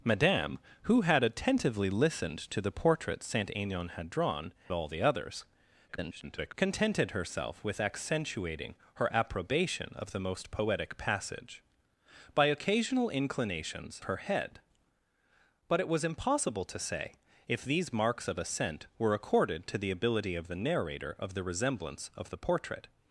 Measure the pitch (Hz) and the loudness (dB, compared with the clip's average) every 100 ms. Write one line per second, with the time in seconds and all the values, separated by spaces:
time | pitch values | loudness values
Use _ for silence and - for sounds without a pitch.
0 | 117 101 165 170 76 127 - - - 240 | 2 4 4 4 0 -4 -10 -6 4 4
1 | 175 151 117 - - 269 143 104 98 98 | 6 4 4 2 2 4 2 2 2 4
2 | 156 - 82 76 - - 98 - 165 156 | 2 2 -4 -4 -4 -2 -2 2 4 4
3 | - - - 117 101 104 101 92 87 - | 0 -6 -2 -2 0 -2 -2 -2 -4 -6
4 | 85 156 165 76 85 _ - 87 76 80 | -4 0 0 0 -4 _ -4 -2 -2 2
5 | 131 123 - - - _ _ _ _ - | 2 2 -6 -12 -16 _ _ _ _ -8
6 | 82 - 73 - 76 - 196 - 220 190 | -6 -8 -10 -6 -6 0 0 4 2 2
7 | 110 101 - - 60 - 107 - 104 - | 0 0 -4 -2 -4 -4 -6 0 -2 -2
8 | - 156 160 - 87 78 67 - - - | -2 -2 -2 -4 -4 -4 -8 -12 -20 -2
9 | 120 113 113 101 85 147 185 - - - | 2 2 2 -2 0 0 0 -4 -8 -8
10 | - 98 95 92 - - 107 92 85 - | -6 -2 -2 -4 -6 -2 0 0 -2 -4
11 | - 104 - - - - _ _ _ _ | -2 -2 -2 -10 -12 -20 _ _ _ _
12 | _ - - - 147 147 - 220 220 254 | _ -20 -2 4 4 4 2 2 2 2
13 | 240 135 139 - 110 82 - - 76 - | 2 0 -2 0 -2 -2 -4 -8 -10 -8
14 | - 95 - 190 - - _ _ _ _ | -4 -4 0 -2 -2 -12 _ _ _ _
15 | _ _ _ _ _ _ _ 170 156 160 | _ _ _ _ _ _ _ 0 4 2
16 | 160 160 254 285 - 104 90 - - 80 | 0 -2 0 2 2 -2 -4 -6 -4 -4
17 | - - _ _ - 120 123 160 175 110 | -6 -10 _ _ -4 -2 0 0 0 2
18 | 113 120 - 87 85 - 113 76 - _ | 2 2 -2 -4 -4 -2 -2 -2 -12 _
19 | 113 104 - 233 127 82 - 110 98 90 | 2 2 4 4 4 0 -4 -2 0 2
20 | 117 110 98 85 82 87 123 170 85 71 | 2 2 0 -4 -4 -4 0 0 -2 -4
21 | 71 - 98 95 90 87 127 117 80 69 | -6 -6 -4 -4 -4 0 0 0 -6 -8
22 | - - - - - 175 - - - _ | -12 -10 -10 -4 0 0 0 -10 -10 _
23 | _ | _